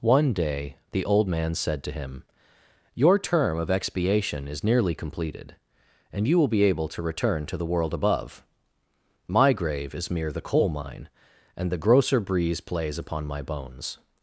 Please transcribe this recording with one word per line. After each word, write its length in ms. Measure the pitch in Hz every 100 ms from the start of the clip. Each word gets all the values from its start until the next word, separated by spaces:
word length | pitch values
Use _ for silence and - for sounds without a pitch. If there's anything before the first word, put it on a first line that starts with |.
One 320 | 110 135 151
day 440 | 92 80 71 71 - _
the 120 | 98
old 240 | 92 104 98
man 280 | 82 80
said 280 | 82 - 76
to 80 | 85
him, 320 | 69 67 67 - _ _ _ _ _ _
"Your 240 | - 147 196
term 380 | - 170 110 80
of 120 | 82
expiation 760 | 95 - 95 90 104 101 71 69
is 160 | 73
nearly 320 | 104 123 95
completed, 600 | 82 78 - 82 - - - _ _ _ _ _
and 120 | 98
you 140 | 113 175
will 80 | 139
be 160 | 107
able 240 | 101 80 80
to 140 | -
return 440 | 82 - 117 82 76
to 100 | 78
the 80 |
world 280 | 82 85 80
above. 520 | 78 101 78 - - _ _ _ _ _ _ _ _ -
My 240 | 98 139
grave 420 | 113 82 71 71
is 160 | 71 -
mere 220 | 87 80
the 100 | 73
coal 280 | - 151 98
mine, 400 | 73 69 50 - _ _ _ _ -
and 120 | 90
the 80 | 85
grosser 440 | 104 131 - 127
breeze 400 | 98 92 85 82
plays 360 | - 87 80 78
upon 300 | 80 78 73
my 140 | 73
bones. 580 | 71 73 65 64 - - _ _